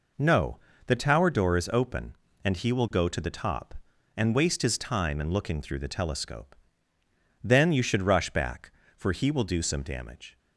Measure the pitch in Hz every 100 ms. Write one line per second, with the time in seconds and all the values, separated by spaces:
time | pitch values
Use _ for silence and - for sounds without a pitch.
0 | _ - 147 139 67 - _ _ - 127
1 | 143 151 180 110 90 87 - 117 123 64
2 | 58 - _ _ 98 90 120 127 117 95
3 | 87 - 80 - 107 67 - - _ _
4 | _ - 110 117 170 - 123 - - 110
5 | 82 73 76 98 - 78 - 69 69 -
6 | 82 73 - 57 53 - _ _ _ _
7 | _ _ _ _ 98 127 165 143 120 104
8 | 92 90 - - 64 60 - _ _ _
9 | 101 87 139 151 92 87 82 73 69 65
10 | 58 58 - _ _